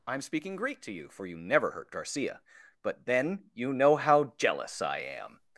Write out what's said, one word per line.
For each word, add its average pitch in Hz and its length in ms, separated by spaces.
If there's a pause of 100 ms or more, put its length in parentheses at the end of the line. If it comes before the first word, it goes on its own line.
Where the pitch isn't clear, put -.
I'm 135 140
speaking 160 340
Greek 254 260
to - 100
you, 82 180
for - 160
you 87 120
never 98 340
hurt - 220
Garcia, 90 500 (420)
but - 220
then 139 500
you 123 180
know 139 240
how 147 400
jealous - 440
I 71 180
am! 65 420 (160)